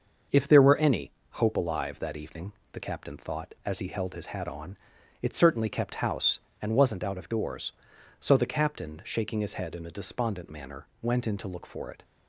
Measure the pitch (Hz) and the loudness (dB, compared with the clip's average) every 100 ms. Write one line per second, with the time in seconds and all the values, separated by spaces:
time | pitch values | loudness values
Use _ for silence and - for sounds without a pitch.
0 | _ _ _ 143 - 143 135 143 151 95 | _ _ _ 2 8 10 10 6 4 2
1 | 69 _ _ - 113 104 85 78 71 73 | -2 _ _ 0 0 2 -2 -2 -4 -6
2 | 80 78 76 82 95 - _ - - 85 | -6 -6 -10 -10 -10 -12 _ -10 -8 -8
3 | - 73 - 80 - - - 98 95 - | -8 -10 -6 -6 -8 -8 -4 -2 -2 -4
4 | 92 85 - 101 80 73 78 104 _ _ | -6 -6 -8 -6 -6 -8 -12 -14 _ _
5 | _ _ 123 - 170 120 110 - 104 - | _ _ -4 4 4 4 -2 -2 -4 -2
6 | 92 76 - - _ _ 107 110 135 95 | -4 0 0 -2 _ _ 0 4 4 2
7 | 98 92 - 113 82 65 - _ _ - | -4 -6 -4 -4 -2 -4 -8 _ _ -20
8 | - _ - 131 127 - 151 - 78 78 | -20 _ 2 4 4 0 -2 -2 -10 -10
9 | - - 107 107 104 - 87 85 82 82 | -6 -6 -4 -2 -2 -4 -6 -8 -10 -4
10 | 95 - 117 92 85 78 67 69 - _ | -4 -2 -4 -4 -10 -12 -12 -12 -16 _
11 | 117 123 120 101 101 87 - - 65 - | 0 0 0 -4 -6 -8 -10 -10 -10 -12
12 | _ _ | _ _